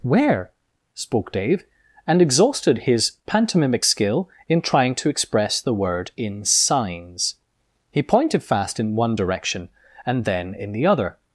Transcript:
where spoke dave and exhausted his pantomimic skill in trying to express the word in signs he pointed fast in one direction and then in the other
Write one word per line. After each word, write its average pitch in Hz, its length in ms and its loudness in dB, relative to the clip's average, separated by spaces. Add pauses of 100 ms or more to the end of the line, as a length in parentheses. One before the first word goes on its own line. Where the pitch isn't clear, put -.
where 139 500 2 (420)
spoke - 380 -4
dave 120 320 -2 (440)
and 175 140 4
exhausted 156 580 2
his 117 340 0 (120)
pantomimic 165 600 2
skill 113 460 0 (180)
in 165 140 2
trying 131 340 2
to - 140 -2
express - 520 -2
the 123 120 -2
word 92 420 -2
in 104 300 -8
signs 90 920 -2 (560)
he 143 100 0
pointed 226 420 2
fast 101 360 -2
in 107 160 -2
one 113 200 0
direction 92 560 -4 (340)
and 127 200 -2
then 92 300 -4
in 104 180 -10
the 113 140 -2
other 147 320 0 (160)